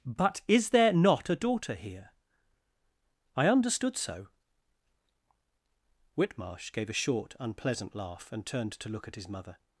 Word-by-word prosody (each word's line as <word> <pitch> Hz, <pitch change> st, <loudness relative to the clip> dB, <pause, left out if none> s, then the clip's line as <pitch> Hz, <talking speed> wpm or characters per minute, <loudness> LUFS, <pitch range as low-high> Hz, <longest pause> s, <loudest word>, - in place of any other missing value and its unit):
"But 135 Hz, -, -1 dB
is 220 Hz, +1 st, +5 dB
there 230 Hz, -3 st, +7 dB
not 180 Hz, +2 st, +5 dB
a 175 Hz, -, +3 dB
daughter 235 Hz, +3 st, -2 dB
here? 95 Hz, -2 st, -15 dB, 1.2 s
I -, -, +3 dB
understood 255 Hz, 0 st, +3 dB
so." 95 Hz, +2 st, -6 dB, 1.9 s
Whitmarsh -, -, -4 dB
gave 110 Hz, -1 st, -5 dB
a -, -, -7 dB
short, 115 Hz, -6 st, -2 dB
unpleasant 115 Hz, -4 st, -5 dB
laugh 90 Hz, -4 st, -11 dB
and 110 Hz, -2 st, -9 dB
turned 115 Hz, -5 st, -5 dB
to -, -, -11 dB
look 110 Hz, 0 st, -9 dB
at -, -, -13 dB
his 105 Hz, -2 st, -13 dB
mother. 95 Hz, -2 st, -12 dB
120 Hz, 140 wpm, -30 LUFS, -, 1.9 s, there